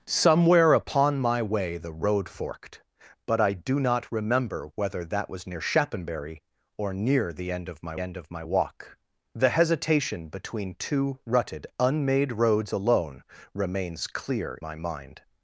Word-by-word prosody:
Somewhere 170 0 +7
upon 140 0 +3
my 120 -2 +1
way 100 -5 -2
the 85 -1 -10
road 100 +4 0
forked, - - -10 0.5
but 115 0 +1
I 100 -2 +4
do 115 +10 -2
not 125 -3 0
remember 110 -6 -1
whether 100 -4 -3
that 100 +4 -3
was 90 -1 -9
near 90 -3 -8
Shaphambury 85 - -1 0.3
or 100 -2 -3
near 110 +1 +1
the 90 +2 -6
end 90 0 -5
of 80 -3 -12
my 80 -1 -7
end 90 0 -6
of 85 -2 -13
my 85 -1 -8
walk. 95 +3 -2 0.4
The 130 -1 +4
hesitation 155 - +2
between 95 0 -7
two 135 +1 -2
rutted 125 +1 0
unmade 135 0 +2
roads 110 -2 +2
alone 95 - +1 0.3
remains 95 -3 -3
clear 65 - -4
my 80 -1 -8
mind. 80 -4 -8
100 Hz, 150 wpm, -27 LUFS, 85-130 Hz, 0.5 s, Somewhere